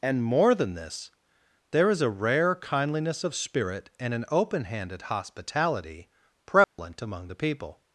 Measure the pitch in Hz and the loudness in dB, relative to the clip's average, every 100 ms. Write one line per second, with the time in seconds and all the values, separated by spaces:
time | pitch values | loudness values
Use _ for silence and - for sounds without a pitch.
0 | 131 131 117 127 226 214 113 87 82 - | 0 0 2 4 6 4 0 -4 -10 -12
1 | - _ _ _ _ _ _ 147 196 196 | -14 _ _ _ _ _ _ 2 4 4
2 | 131 98 107 143 175 180 - 143 143 151 | 0 2 2 2 2 0 -2 0 0 -2
3 | 160 151 170 - - 143 95 95 - _ | -2 -2 -4 -4 -4 -2 -2 -6 -12 _
4 | 123 117 117 156 214 185 101 110 92 92 | -4 -4 0 0 2 -2 -4 -6 -6 -10
5 | - 104 - - 87 147 165 120 80 80 | -4 -4 -4 -12 -4 0 0 -2 -6 -16
6 | - _ _ _ - 190 202 - 85 - | -18 _ _ _ 2 6 6 2 -12 -10
7 | 110 90 87 92 156 143 78 - _ | -8 -8 -10 -4 -4 -4 -10 -14 _